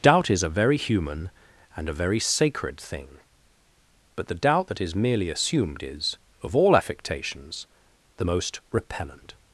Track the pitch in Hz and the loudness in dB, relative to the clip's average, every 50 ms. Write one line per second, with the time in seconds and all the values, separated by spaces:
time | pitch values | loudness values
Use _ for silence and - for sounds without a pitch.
0 | - 139 156 180 170 - 101 85 90 80 78 101 107 127 147 147 - - 113 98 | 8 8 6 6 4 2 0 0 0 -2 0 2 2 2 2 0 0 0 0 0
1 | 80 73 73 76 85 87 - - - - - _ - _ - - 78 78 76 76 | 0 -2 -6 -6 -8 -10 -12 -18 -20 -20 -20 _ -20 _ -10 -8 -6 -6 -4 -2
2 | 87 90 104 113 - - - - 156 151 - - - 67 - - - - 87 76 | 0 0 0 0 0 -2 0 2 0 0 0 -4 -8 -8 -8 -12 -12 -12 -12 -12
3 | 69 67 69 - _ _ _ _ _ _ _ _ _ _ _ _ _ _ _ _ | -12 -16 -20 -20 _ _ _ _ _ _ _ _ _ _ _ _ _ _ _ _
4 | _ _ _ - - - - 87 - 143 151 180 185 - 95 - 95 85 80 95 | _ _ _ -10 -6 -6 -4 0 2 2 4 2 0 -2 -4 -4 -4 -2 0 0
5 | 113 123 123 107 92 85 - - - - - 151 104 80 71 - - 67 71 73 | 2 2 2 0 0 -2 -2 -4 -4 0 2 0 0 0 -4 -8 -10 -10 -10 -6
6 | - - - _ _ _ _ _ - - 90 135 180 202 165 98 - - - - | -6 -6 -6 _ _ _ _ _ -10 0 2 4 6 8 6 6 4 2 -10 -8
7 | - - 80 71 - - - 67 69 76 - - - _ _ _ _ _ _ _ | -6 -6 -6 -6 -6 -8 -10 -10 -14 -14 -14 -14 -14 _ _ _ _ _ _ _
8 | _ _ _ - 90 85 87 90 - - - - _ _ - 113 - _ - - | _ _ _ -4 -2 0 0 0 -2 -4 -10 -12 _ _ -4 -4 -4 _ -8 -8
9 | 78 71 - - - - - _ _ _ | -8 -10 -10 -18 -20 -20 -20 _ _ _